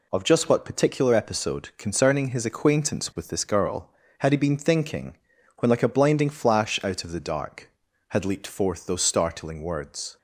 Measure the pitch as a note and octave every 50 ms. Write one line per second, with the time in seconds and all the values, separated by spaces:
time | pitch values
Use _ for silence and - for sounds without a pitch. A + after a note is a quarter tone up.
0 | _ _ - F#2+ F#2+ - D#3+ D#3+ - - C3 - - - - - - D3 - -
1 | C#3 B2 A#2 G#2+ G2+ - F2+ - - - C2+ C#2+ - - _ - - G#2+ G2 -
2 | C3+ C3 C#3 C#3+ C#3 B2+ B2 B2+ A2+ A2+ - - - D3+ D3 D3+ C#3+ - - -
3 | - - _ F2 - - E2 - - - G#2+ G2+ F#2 D2 - - - _ _ _
4 | _ _ _ _ - C#3 C#3+ C#3 C#3+ C#3+ C#3+ C#3+ - - E3 D#3+ D3 - - D2
5 | C2 C2 - _ _ _ _ _ _ _ _ - - A#2+ A#2+ A#2 - A#2 - C3
6 | C#3 D3 D3+ D3 D3 D3 D3 - - A#2+ A2 G#2+ G#2+ - - - - G2+ F#2+ -
7 | - E2+ E2+ E2+ C#2+ E2+ D#2+ D2 - - - - - _ _ _ _ _ _ _
8 | _ _ - G#2+ F#2 G2 G2 - - - - - G2+ F#2+ E2+ - - - F#2 F2+
9 | - - - G#2+ E2+ E2 - - - D#2 D#2+ D#2 D2+ F2 E2+ D2+ C#2+ - - -
10 | - - - _